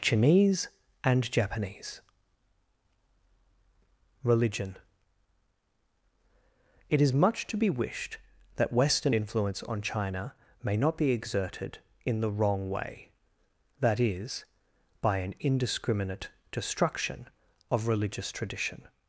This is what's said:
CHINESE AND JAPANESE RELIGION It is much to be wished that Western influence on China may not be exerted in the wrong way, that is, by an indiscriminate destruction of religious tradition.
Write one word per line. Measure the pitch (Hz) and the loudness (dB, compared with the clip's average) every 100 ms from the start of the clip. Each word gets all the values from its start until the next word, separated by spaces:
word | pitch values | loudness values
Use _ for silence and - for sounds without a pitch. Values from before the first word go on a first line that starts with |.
CHINESE | - 110 123 185 202 185 - _ _ _ | 2 4 6 6 4 2 -4 _ _ _
AND | 135 127 117 | 2 2 2
JAPANESE | - 101 107 98 - - - _ _ _ _ _ _ _ _ _ _ _ _ _ _ _ _ _ _ _ _ _ _ | 0 0 -4 -6 -8 -14 -14 _ _ _ _ _ _ _ _ _ _ _ _ _ _ _ _ _ _ _ _ _ _
RELIGION | 120 117 117 - 98 - _ _ _ _ _ _ _ _ _ _ _ _ _ _ _ _ _ _ _ _ - | 2 4 2 -2 -8 -10 _ _ _ _ _ _ _ _ _ _ _ _ _ _ _ _ _ _ _ _ -2
It | 147 | 4
is | 143 | 4
much | 131 185 - | 6 4 2
to | - 208 | -6 0
be | 214 | 0
wished | 123 - - - - - - _ | 0 -4 -4 -10 -12 -18 -20 _
that | - 120 | -2 2
Western | 120 143 - 147 | 4 4 2 2
influence | 113 104 113 101 95 | 0 0 0 0 -2
on | - 107 | -6 -4
China | 98 110 98 92 107 - _ _ | -4 -2 -2 -4 -6 -12 _ _
may | 113 104 | -2 2
not | 143 156 | 2 2
be | 147 | 0
exerted | 120 - 101 92 - 107 - _ _ - | 0 -2 -2 -4 -6 -10 -10 _ _ -2
in | 110 | 0
the | 110 | 0
wrong | 101 104 98 95 | 2 0 0 -2
way, | 95 - - - _ _ _ _ _ _ _ | -4 -4 -10 -20 _ _ _ _ _ _ _
that | 123 107 | 0 2
is, | 117 90 117 - - _ _ _ _ _ | 0 0 -8 -10 -14 _ _ _ _ _
by | 110 98 | 0 0
an | 92 - | -2 -2
indiscriminate | 143 131 123 - - 104 95 95 - _ _ | 0 0 0 -2 -2 -2 -2 -6 -10 _ _
destruction | - - - 165 - - 131 120 _ _ _ _ | -8 -6 0 0 0 -6 -8 -16 _ _ _ _
of | 117 113 | -2 2
religious | 110 104 - - | 0 0 -4 -8
tradition. | - 101 - - - - _ | -8 -8 -6 -6 -8 -20 _